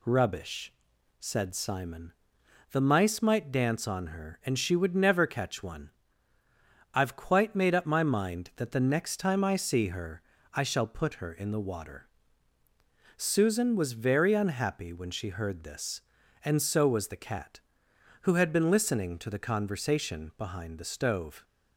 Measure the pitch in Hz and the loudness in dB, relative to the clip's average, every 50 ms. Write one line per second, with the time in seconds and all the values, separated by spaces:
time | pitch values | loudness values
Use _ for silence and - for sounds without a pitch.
0 | _ 117 120 131 127 107 92 92 92 - - - - - _ _ _ _ _ _ | _ 2 4 4 4 2 0 -6 -10 -10 -10 -10 -12 -14 _ _ _ _ _ _
1 | _ _ _ _ - - - 113 101 92 90 - - - 101 92 90 85 82 85 | _ _ _ _ -12 -4 -2 -2 -2 -2 -4 -8 -6 -4 -6 -6 -6 -8 -10 -10
2 | 85 85 _ _ _ _ _ _ _ _ _ - _ _ - 135 135 139 143 160 | -14 -16 _ _ _ _ _ _ _ _ _ -20 _ _ 0 2 4 6 6 6
3 | 202 214 214 - 226 214 220 220 - 139 131 135 123 117 113 110 - 113 98 90 | 6 4 2 0 2 2 2 2 0 -2 0 0 2 2 0 -2 -2 -4 -4 -4
4 | 90 80 80 82 78 78 82 _ - 123 131 127 - - 175 175 185 190 175 190 | -4 -8 -10 -10 -12 -14 -16 _ -4 -4 -2 -2 0 0 2 2 2 0 2 2
5 | 190 196 190 175 165 - - - 95 - - - - 92 82 76 71 76 _ _ | 4 4 4 4 2 0 0 -6 -6 -6 -8 -12 -12 -12 -12 -12 -16 -18 _ _
6 | _ _ _ _ _ _ _ _ _ _ _ _ _ _ _ _ - _ - 131 | _ _ _ _ _ _ _ _ _ _ _ _ _ _ _ _ -20 _ 0 0
7 | 139 127 - - - - 180 190 220 214 - 190 190 180 175 180 180 151 151 160 | 0 0 -2 -14 0 4 4 4 4 4 2 2 4 4 4 2 2 2 2 2
8 | 165 151 123 104 95 92 87 87 87 - _ - 123 - - 131 127 131 143 170 | 4 4 2 0 0 -2 -4 -6 -8 -12 _ -8 -8 -2 0 2 2 2 2 0
9 | - - - - - 190 190 196 196 196 196 185 - - - 120 107 92 87 90 | -2 -4 -8 -2 0 0 2 2 2 2 0 0 0 0 2 2 2 0 -2 -6
10 | 85 82 82 80 _ _ _ _ _ _ - 143 139 - - 139 113 107 - - | -8 -10 -12 -14 _ _ _ _ _ _ -4 -4 -2 0 0 0 0 -2 -2 -4
11 | 160 151 - - 92 85 82 - 98 104 104 107 101 95 90 82 76 69 69 - | -4 -4 -4 -6 -10 -10 -8 -6 -6 -4 -4 -4 -4 -4 -6 -8 -10 -12 -16 -18
12 | - _ _ _ _ _ _ _ _ _ _ _ _ _ _ _ _ _ _ _ | -20 _ _ _ _ _ _ _ _ _ _ _ _ _ _ _ _ _ _ _
13 | _ - _ - - - - 196 208 226 214 233 240 247 233 190 156 131 120 113 | _ -20 _ -8 -6 0 4 4 4 4 4 2 0 2 2 2 0 0 -2 -2
14 | 113 127 131 147 170 196 214 208 208 185 139 123 127 98 - - 90 85 85 85 | 2 2 4 4 4 4 4 2 2 0 0 0 -2 -2 -2 -6 -10 -10 -10 -8
15 | 90 90 - - - 104 87 98 110 101 95 85 78 76 73 - - - - - | -8 -8 -8 -6 -6 -6 -4 -2 -2 -2 -2 -4 -10 -14 -12 -10 -10 -10 -10 -12
16 | _ _ _ _ _ _ _ _ - 151 151 151 143 - - 165 147 139 120 107 | _ _ _ _ _ _ _ _ -2 0 0 0 0 2 4 4 4 6 4 2
17 | 98 - - - - - 117 85 69 - - - _ _ _ _ _ _ _ _ | -2 -4 -10 -14 -8 -8 -8 -8 -8 -12 -20 -20 _ _ _ _ _ _ _ _
18 | _ - - _ - 190 175 175 180 165 151 170 160 165 190 220 214 - 139 110 | _ -20 -20 _ 0 2 4 4 2 4 4 2 4 6 4 4 4 2 0 0
19 | 95 87 87 85 - 110 98 98 - - 113 104 104 98 104 - - - 147 151 | -2 -4 -6 -8 -8 -8 -8 -6 -4 -2 -2 -2 -2 -2 -4 -4 0 0 0 0
20 | - - 95 78 78 80 _ - 110 92 90 90 82 82 80 78 87 - - - | 0 -6 -8 -8 -10 -12 _ -10 -8 -8 -8 -8 -8 -10 -10 -10 -10 -10 -6 -2
21 | 139 127 107 92 82 76 - - _ _ _ _ _ _ _ | 0 0 0 0 -4 -8 -12 -18 _ _ _ _ _ _ _